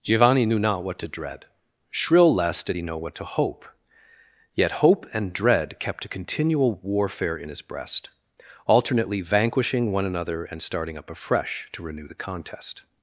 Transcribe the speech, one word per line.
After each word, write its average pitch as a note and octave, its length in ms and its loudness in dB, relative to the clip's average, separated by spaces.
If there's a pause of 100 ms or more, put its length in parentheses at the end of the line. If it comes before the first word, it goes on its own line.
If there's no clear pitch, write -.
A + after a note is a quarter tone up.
Giovanni A#2+ 420 6
knew A2 140 2
not G2+ 240 -2
what F#2 160 -6
to - 80 -6
dread; D2 380 -12 (440)
shrill E3+ 440 6
less E2+ 300 0
did F2+ 140 -2
he F2+ 60 -4
know E2 160 -6
what D#2+ 180 -8
to - 100 -8
hope; - 400 -2 (920)
yet F2+ 180 2
hope F#3 400 4
and G2+ 200 -4
dread G2 460 2
kept - 260 -6
a - 40 -14
continual C3+ 720 0
warfare G2 540 -2
in D2+ 120 -10
his D2 120 -10
breast, - 480 -10 (580)
alternately G#2+ 540 2
vanquishing A2 680 0
one G2 140 0
another E2+ 400 -4
and D#2+ 180 -10
starting E2 340 -4
up D2+ 140 -16
afresh - 640 -2
to F2 100 -12
renew D2+ 240 -10
the - 80 -18
contest. - 680 -10 (200)